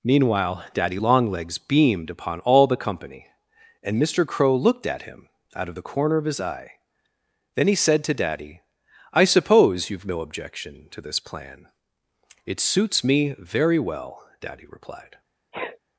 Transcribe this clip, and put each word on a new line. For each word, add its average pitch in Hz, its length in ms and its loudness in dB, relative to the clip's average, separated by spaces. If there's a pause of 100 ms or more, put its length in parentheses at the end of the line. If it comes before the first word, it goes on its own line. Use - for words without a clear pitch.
Meanwhile 107 680 2
Daddy 90 260 -2
Longlegs 104 600 2
beamed 113 520 2
upon 87 300 -8
all 135 280 6
the 127 80 0
company. 69 520 -8 (540)
And 107 160 -2
Mister 151 280 2
Crow 135 300 2
looked 202 300 0
at - 180 -4
him - 240 -20 (280)
out 92 120 -6
of 85 80 -12
the 87 80 -12
corner 156 360 -2
of 151 80 -2
his 151 140 -4
eye. 73 320 -8 (840)
Then 143 120 2
he 202 80 2
said 156 280 0
to 151 100 -4
Daddy, 78 480 -6 (520)
"I 170 100 4
suppose 160 680 4
you've 98 160 -8
no 87 160 -4
objection 73 720 -12
to - 100 -14
this 76 180 -8
plan?" 69 500 -14 (760)
"It 95 160 -6
suits - 440 0
me 143 340 2
very 151 400 0
well," 76 500 -6 (120)
Daddy - 260 -14
replied. - 480 -18 (840)